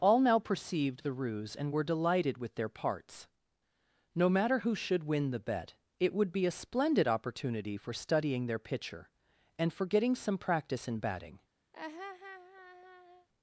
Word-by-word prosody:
All 210 +6 +8
now 240 -3 +7
perceived 155 - -2
the 145 -2 -2
ruse 110 -5 -5
and 145 0 -3
were 155 +1 +1
delighted 165 -3 +2
with 120 -2 -8
their 110 -2 -2
parts. - - -6 0.9
No 175 +1 +5
matter 220 +8 +4
who 235 0 +1
should 185 -4 0
win 150 -2 +1
the 120 -2 -3
bet, - - -5 0.2
it 180 - +4
would 205 -1 +1
be 185 0 +2
a - - +1
splendid 270 - +2
opportunity 115 -2 -2
for 120 +4 -8
studying 140 -2 0
their 115 -1 -2
pitcher, 110 0 -7 0.5
and 165 0 +2
for 195 +4 -3
getting 215 +7 +4
some 205 -5 -2
practice 155 -8 -1
in 115 -2 -2
batting. 95 -6 -6
155 Hz, 155 wpm, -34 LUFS, 120-190 Hz, 0.9 s, All